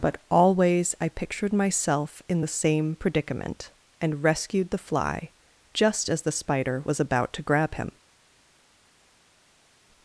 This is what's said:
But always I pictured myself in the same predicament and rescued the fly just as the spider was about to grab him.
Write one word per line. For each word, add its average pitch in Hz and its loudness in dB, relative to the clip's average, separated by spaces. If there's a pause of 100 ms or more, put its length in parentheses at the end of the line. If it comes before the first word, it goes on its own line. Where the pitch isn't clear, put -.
But - 0 (140)
always 175 4
I 165 -2
pictured - -6
myself 175 0
in 170 0
the 156 -2
same 156 0
predicament - -4 (280)
and 151 -2
rescued 175 0
the 196 -2
fly 92 -4 (400)
just - 2
as 165 -2
the 156 0
spider 135 -2
was 147 -2
about 131 0
to - -10
grab 151 0
him. - -6 (2250)